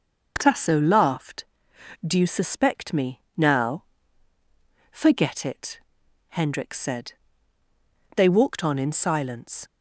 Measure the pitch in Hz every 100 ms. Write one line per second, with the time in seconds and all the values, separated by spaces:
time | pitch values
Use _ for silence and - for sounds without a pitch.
0 | _ _ _ - 285 - - 151 151 214
1 | 156 127 - - - _ _ _ - -
2 | 160 185 180 - 180 - 277 - - 156
3 | 127 127 _ - 151 135 117 156 _ _
4 | _ _ _ _ _ _ _ _ _ -
5 | 311 - 156 - 139 - - - _ _
6 | _ _ _ - 151 139 - - - 123
7 | - _ _ _ _ _ _ _ _ _
8 | _ - 185 185 277 - 160 139 135 151
9 | 185 156 131 120 - - - _